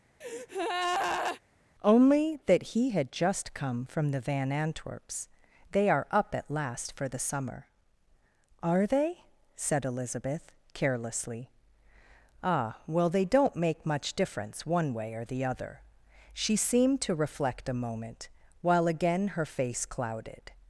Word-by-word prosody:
"Only 280 +7 +7
that 180 -4 +4
he 245 +4 +3
had 150 - -1
just 180 +2 0
come 125 -3 -4
from 145 +2 -1
the 135 -1 -2
Van 135 +1 -1
Antwerps' 155 +2 -4 0.4
they 200 -1 +4
are - - +3
up 210 0 +2
at - - -5
last 145 -4 -4
for 135 -2 -4
the 130 0 -8
summer." 135 -2 -3 1.0
"Are 180 +4 +4
they," 295 +9 +1 0.4
said 145 -4 +1
Elizabeth, 130 +3 -5 0.2
carelessly. 120 -3 -3 0.9
"Ah, 110 0 0
well, 175 +2 +3
they 190 +2 +2
don't 265 - +4
make 165 -2 -1
much 150 -3 -2
difference, 110 - -3
one 160 -5 +1
way 110 0 -6
or 115 +1 -7
the 130 +1 -4
other." 125 -2 -5 0.5
She 215 - +1
seemed 255 +6 +4
to 190 -5 +1
reflect 140 -4 -2
a 130 - -2
moment, 115 -2 -7 0.3
while 175 -1 +4
again 175 +4 +1
her 160 -2 0
face 125 -3 -2
clouded. 110 -4 -8
150 Hz, 135 wpm, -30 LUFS, 125-190 Hz, 1.0 s, Only